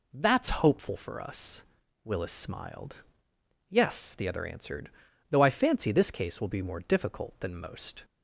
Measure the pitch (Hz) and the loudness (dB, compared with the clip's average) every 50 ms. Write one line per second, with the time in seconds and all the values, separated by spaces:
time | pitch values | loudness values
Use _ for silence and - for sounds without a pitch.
0 | _ _ - 131 160 208 254 247 - - - - - 156 139 - - - 98 - | _ _ -8 0 4 4 4 4 4 0 2 6 6 4 4 4 -4 -8 -8 -8
1 | - - - - - - - - - - - - - _ _ _ _ _ _ _ | -8 -10 -10 -10 -10 -6 -4 -2 -2 -2 -4 -8 -12 _ _ _ _ _ _ _
2 | _ 113 104 87 85 - - - - - 92 101 87 85 - - - 139 - - | _ -4 -2 -2 0 0 0 0 0 -2 -6 -8 -10 -10 -12 -12 -12 -14 -14 -16
3 | - _ _ _ _ _ _ _ _ _ _ _ _ _ 185 226 226 147 - - | -20 _ _ _ _ _ _ _ _ _ _ _ _ _ 2 2 2 4 2 0
4 | - - - - 101 90 - 87 87 85 82 - - - 76 71 - - _ - | -2 -2 -4 -4 -4 -4 -2 -4 -6 -8 -8 -10 -8 -8 -8 -10 -10 -14 _ -20
5 | - _ _ _ _ _ 143 139 139 139 - - 262 311 285 - - 110 104 170 | -20 _ _ _ _ _ 6 6 6 6 6 4 2 4 4 2 2 2 4 4
6 | 202 - - - 92 87 - - 110 92 104 98 92 90 87 85 - - 190 185 | 4 2 0 -2 -4 -4 -4 -6 -4 -4 -2 -4 -4 -4 -6 -8 0 0 0 2
7 | - 98 - - - - - _ - 92 90 85 80 80 - - - - - - | 2 -4 -6 -6 -8 -8 -8 _ -8 -8 -8 -8 -10 -10 -10 -10 -10 -10 -12 -14
8 | - _ _ _ | -18 _ _ _